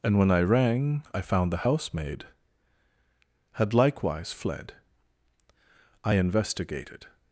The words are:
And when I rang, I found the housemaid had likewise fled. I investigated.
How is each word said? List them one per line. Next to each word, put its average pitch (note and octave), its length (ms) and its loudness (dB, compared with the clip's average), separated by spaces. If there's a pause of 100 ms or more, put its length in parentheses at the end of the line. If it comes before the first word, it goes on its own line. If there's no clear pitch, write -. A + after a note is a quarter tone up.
And G#2 140 4
when F#2+ 140 6
I F2 100 4
rang, B2+ 640 2 (100)
I G2 80 -4
found F2+ 320 0
the E2+ 140 -4
housemaid G2 600 -4 (1300)
had G#2+ 200 0
likewise A#2 580 0
fled. - 440 -10 (1300)
I G#2+ 80 2
investigated. F2+ 960 -2 (240)